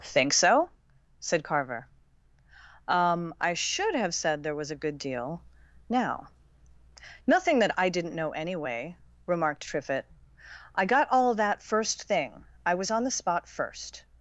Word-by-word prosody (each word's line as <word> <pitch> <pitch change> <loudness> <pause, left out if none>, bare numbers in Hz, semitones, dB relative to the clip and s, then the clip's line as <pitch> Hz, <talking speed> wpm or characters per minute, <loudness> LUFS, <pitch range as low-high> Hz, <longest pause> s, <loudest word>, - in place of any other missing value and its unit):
"Think - - +3
so?" 335 +4 +7 0.5
said 170 -3 0
Carver. 135 -5 -3 1.0
"Um 175 -1 +2
I 175 - +1
should 390 - 0
have 185 -6 0
said 155 -4 0
there 155 -1 -3
was 150 0 -6
a 155 - -7
good 150 +1 -5
deal, 140 +4 -6 0.5
now." 250 +2 -1 1.0
"Nothing 335 0 +5
that 205 -4 +4
I 185 0 +4
didn't 175 -3 -4
know, 160 -2 -3
anyway," 155 -2 -6 0.3
remarked 160 -4 -1
Triffitt. 140 -3 -4 0.7
"I 190 - +3
got 275 +8 +4
all 250 -2 +5
that 210 -1 +1
first 215 0 0
thing; - - -2 0.2
I 175 - +4
was 195 +4 -2
on 225 +2 +1
the 265 - -1
spot 175 -7 -1
first." - - -8
175 Hz, 150 wpm, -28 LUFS, 150-220 Hz, 1.0 s, so